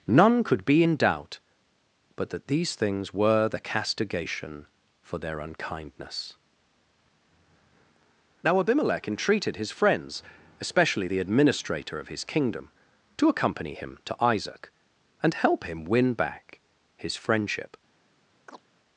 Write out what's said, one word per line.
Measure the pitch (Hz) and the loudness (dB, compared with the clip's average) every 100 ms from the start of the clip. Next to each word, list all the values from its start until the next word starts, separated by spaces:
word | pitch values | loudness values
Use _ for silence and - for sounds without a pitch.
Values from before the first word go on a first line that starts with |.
| - | 6
None | 123 214 240 | 6 8 4
could | 220 110 | 2 0
be | 95 147 | 4 4
in | 170 160 | 4 4
doubt | 107 78 76 - _ _ _ _ _ _ _ - | 0 0 -8 -18 _ _ _ _ _ _ _ -8
but | 95 | -6
that | 87 - | -6 -4
these | 147 170 | -4 -4
things | - 104 98 95 | -2 -2 -2 -6
were | 92 107 110 110 | 0 2 4 2
the | 98 | -4
castigation | - 110 101 - 104 90 85 - 78 73 76 _ _ _ | -4 -4 -4 -4 -4 -4 -6 -10 -10 -14 -16 _ _ _
for | - 85 | -10 -8
their | 80 78 | -6 -6
unkindness. | 78 78 - 80 76 - 71 - - - _ _ _ _ _ _ _ _ _ _ _ _ _ _ _ _ _ _ _ _ | -8 -10 -10 -10 -12 -14 -12 -12 -12 -18 _ _ _ _ _ _ _ _ _ _ _ _ _ _ _ _ _ _ _ _
Now | 160 185 | 2 2
Abimelech | 185 277 175 85 - | 2 2 2 -2 -2
entreated | 104 - 208 - | -4 2 2 0
his | 80 107 | -4 -8
friends, | - 202 117 69 - - - - _ | 2 2 2 -2 -14 -16 -20 -20 _
especially | - - 165 - | -2 2 2 0
the | 90 92 | -2 -2
administrator | 90 117 147 - - 78 69 78 | 2 6 6 4 -4 -6 -6 -10
of | 69 | -10
his | 76 | -12
kingdom, | - 156 127 78 67 _ _ _ _ - | -4 -2 0 -4 -12 _ _ _ _ 0
to | 311 | 0
accompany | - 120 82 80 | 2 -2 -2 -10
him | - 69 65 - | -8 -12 -12 -10
to | - | 0
Isaac | 120 107 - - - _ _ _ _ _ | 2 2 -4 -14 -20 _ _ _ _ _
and | 160 | -2
help | - 302 349 | 2 0 0
him | - 82 | -4 -10
win | 80 117 127 | 0 2 2
back | 117 73 - _ - _ _ _ _ | 0 -4 -6 _ -20 _ _ _ _
his | - - | -10 -6
friendship. | - 110 104 - - - _ _ _ _ _ _ - - _ _ _ | 0 0 0 -6 -10 -18 _ _ _ _ _ _ -20 -20 _ _ _